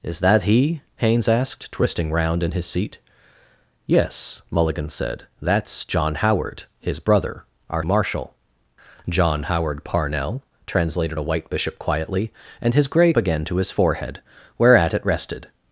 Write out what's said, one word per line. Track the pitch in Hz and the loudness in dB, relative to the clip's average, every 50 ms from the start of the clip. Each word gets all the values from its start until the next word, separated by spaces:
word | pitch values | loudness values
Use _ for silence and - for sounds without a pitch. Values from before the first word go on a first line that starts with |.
| - | -6
Is | 80 85 - | -6 -4 0
that | 92 92 104 107 87 | 2 4 4 4 4
he? | 101 110 123 135 156 170 147 _ _ _ | 4 4 4 2 2 -2 -6 _ _ _
Haines | _ - 110 113 117 110 | _ 0 2 2 2 2
asked, | - 113 120 131 - - _ - - | 2 2 2 0 -4 -6 _ -14 -16
twisting | - - 87 - - - 82 80 | -2 -2 -2 0 0 -2 -2 0
round | 78 82 80 80 82 87 85 | 0 0 0 0 0 0 -2
in | 82 | -2
his | 78 87 85 | -2 -2 -4
seat. | - - 90 104 - - - _ _ _ _ _ _ _ _ _ _ _ _ _ _ _ _ _ | -2 -2 -2 -2 -4 -8 -18 _ _ _ _ _ _ _ _ _ _ _ _ _ _ _ _ _
Yes, | - 156 156 87 - - - - - - - _ _ | 0 2 2 2 2 -2 -4 -4 -4 -6 -10 _ _
Mulligan | 90 85 82 80 78 - 76 73 | 0 0 2 2 0 -4 -6 -6
said. | - - 64 58 58 - - _ _ _ | -4 -6 -4 -6 -6 -8 -12 _ _ _
That's | 78 85 98 107 - - - - - | -2 0 0 0 0 -4 -6 -6 -4
John | - - 87 78 78 78 | -2 -2 0 0 0 -2
Howard, | - - 107 110 87 - - - - - _ _ _ | 0 0 0 2 0 -2 -6 -10 -14 -20 _ _ _
his | - 87 78 78 | -6 -4 -4 -2
brother, | - - 104 98 76 - - - - _ _ _ _ _ | 2 2 2 2 2 -2 -8 -10 -16 _ _ _ _ _
our | - 82 | -6 -4
marshal. | 82 82 98 107 107 - - 78 64 - _ _ _ _ _ _ _ _ _ _ - - - - - - | 0 2 2 2 0 0 -4 -6 -6 -8 _ _ _ _ _ _ _ _ _ _ -20 -20 -20 -10 -8 -2
John | 82 87 87 82 76 76 76 | 2 2 2 2 2 0 -2
Howard | - 90 85 82 78 73 71 - | -2 -2 -2 -2 -2 -4 -6 -8
Parnell | - - 87 76 71 73 73 69 76 113 135 _ _ _ _ _ | -4 -2 -2 0 0 -2 -2 -2 -4 -6 -8 _ _ _ _ _
translated | - - 90 85 82 76 87 82 80 78 | -2 0 0 0 0 0 -2 -2 -2 -4
a | 78 | -4
white | 73 73 80 80 - - | -2 -2 -2 -2 -2 -4
bishop | - 78 - - - | -6 -4 -4 -6 -8
quietly | _ - - 76 78 80 - 92 95 110 110 _ - - - - - | _ -4 -2 -2 -2 -2 -2 -2 -4 -4 -4 _ -18 -20 -20 -18 -4
and | - 120 120 | -2 2 2
his | 143 143 | 2 2
grey | 139 - 165 175 170 156 | 2 2 4 4 4 4
again | 131 95 87 80 78 78 | 2 2 0 -2 -2 -2
to | - 87 | -2 -2
his | 90 92 - | -2 -2 0
forehead | - - 95 82 76 - - 64 71 - _ _ - - - - _ | 2 2 2 2 2 0 -6 -10 -10 -14 _ _ -20 -20 -20 -20 _
whereat | - 117 123 127 98 82 80 - | 2 6 6 6 6 6 2 0
it | 95 - | -2 0
rested. | 98 82 85 - - - 65 - - _ _ _ _ | 0 0 0 -2 -6 -6 -10 -10 -18 _ _ _ _